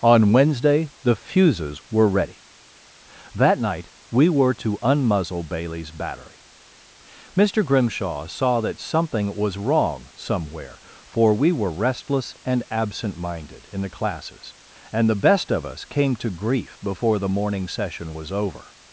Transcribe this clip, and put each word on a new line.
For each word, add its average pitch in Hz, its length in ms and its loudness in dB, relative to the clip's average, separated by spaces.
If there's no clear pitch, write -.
On 113 300 8
Wednesday 143 560 4
the 123 120 4
fuses 90 640 0
were 110 180 4
ready. 95 320 -2
That 143 240 2
night 90 300 -4
we 139 200 4
were 135 260 2
to 104 260 -4
unmuzzle 104 680 0
Bailey's 82 440 -6
Battery. 80 520 -12
Mister 208 260 2
Grimshaw 113 640 0
saw 123 360 0
that 110 180 -4
something 110 560 -2
was 101 240 -2
wrong 101 560 -2
somewhere, 78 680 -6
for 110 300 2
we 139 160 2
were 107 200 -2
restless 127 720 -2
and 127 280 0
absent 110 440 -4
minded 82 560 -10
in 98 100 -6
the 95 100 -6
classes, - 640 -8
and 113 160 2
the 110 80 2
best 156 360 2
of 80 160 -2
us 65 180 -12
came 139 300 0
to 110 160 -6
grief 104 500 -4
before 101 380 -2
the 95 100 -2
morning 101 380 -2
session 85 480 -8
was 80 180 -10
over. 95 440 -6